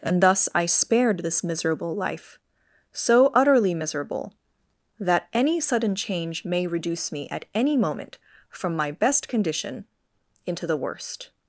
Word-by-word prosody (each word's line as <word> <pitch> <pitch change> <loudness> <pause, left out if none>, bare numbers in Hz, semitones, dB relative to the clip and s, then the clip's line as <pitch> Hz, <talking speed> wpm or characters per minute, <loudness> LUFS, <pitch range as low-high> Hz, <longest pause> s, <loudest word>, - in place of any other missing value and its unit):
And 180 +2 0
thus 190 0 +5
I 170 - +3
spared 215 +2 +3
this 165 0 -1
miserable 165 -1 -2
life 185 -2 -6 0.5
so 245 +3 +5
utterly 250 -7 +4
miserable 155 -3 -5 0.6
that 180 -4 +1
any 290 +9 +2
sudden 235 -9 0
change 170 -4 -4
may 180 0 -1
reduce 170 -1 -4
me 145 -2 -7
at - - -7
any 270 +6 +1
moment 230 - -3 0.3
from 175 -3 -5
my 150 -1 -1
best 265 - +1
condition 205 -10 -3 0.6
into - - -5
the - - -1
worst. - - -8
180 Hz, 140 wpm, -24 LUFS, 165-235 Hz, 0.6 s, thus